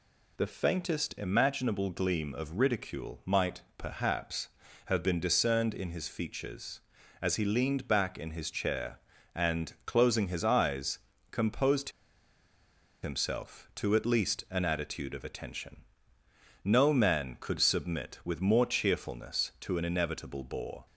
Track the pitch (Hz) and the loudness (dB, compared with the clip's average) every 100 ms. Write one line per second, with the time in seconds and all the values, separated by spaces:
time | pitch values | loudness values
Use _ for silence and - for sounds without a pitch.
0 | _ _ _ - 98 - 147 180 175 156 | _ _ _ -4 -4 0 0 2 0 -2
1 | - - 98 104 135 135 127 98 98 - | -2 -4 0 4 2 2 -2 0 -2 2
2 | 92 87 73 65 78 87 131 117 - 69 | 2 2 0 -4 -4 2 2 2 -4 -8
3 | 58 62 - 98 92 - - - 78 - | -8 -8 0 2 2 -4 -20 -10 -8 -2
4 | 117 62 - - - _ - - - 92 | -2 -2 -4 -10 -10 _ -20 -20 -2 0
5 | 90 87 90 - 117 113 113 - 92 85 | 2 2 2 2 2 2 0 -2 -6 -6
6 | - - 85 - 60 58 - - _ _ | -8 -6 -6 -6 -8 -10 -12 -14 _ _
7 | - - 90 - 101 113 131 139 - 107 | -20 -4 -2 0 0 2 2 -2 2 2
8 | 92 - 78 80 78 - 82 67 62 - | 2 -4 -6 -6 -6 -2 -2 -2 -4 -10
9 | _ - _ - 85 82 80 - - 120 | _ -20 _ -2 0 0 -4 -8 0 4
10 | 123 113 95 87 110 123 80 69 69 - | 6 4 0 0 2 4 2 0 -6 -8
11 | _ _ _ - 110 - 135 143 139 - | _ _ _ -2 -2 2 2 2 -2 -14
12 | _ _ _ _ _ _ _ _ _ _ | _ _ _ _ _ _ _ _ _ _
13 | 80 65 - 62 - - - - 104 107 | -6 -4 -2 -4 -6 -16 -18 -4 2 4
14 | 120 120 95 - - 92 87 76 73 - | 4 2 2 -4 -4 0 0 0 -4 -6
15 | 69 67 69 - 64 - - - - _ | -6 -6 -10 -10 -10 -10 -12 -16 -20 _
16 | _ _ _ _ - - 101 120 147 143 | _ _ _ _ -20 -6 2 6 6 6
17 | 101 78 65 62 - 85 - 90 78 80 | 4 4 0 -8 -6 0 2 0 -2 -4
18 | 62 - 87 78 95 113 123 - 104 90 | -6 -10 -4 0 4 4 4 2 2 0
19 | - 60 - - - - - 90 85 90 | -2 -10 -6 -4 -4 -6 -2 0 0 0
20 | 82 80 67 69 65 67 60 64 - | 0 -2 -6 -8 -4 -6 -6 -8 -14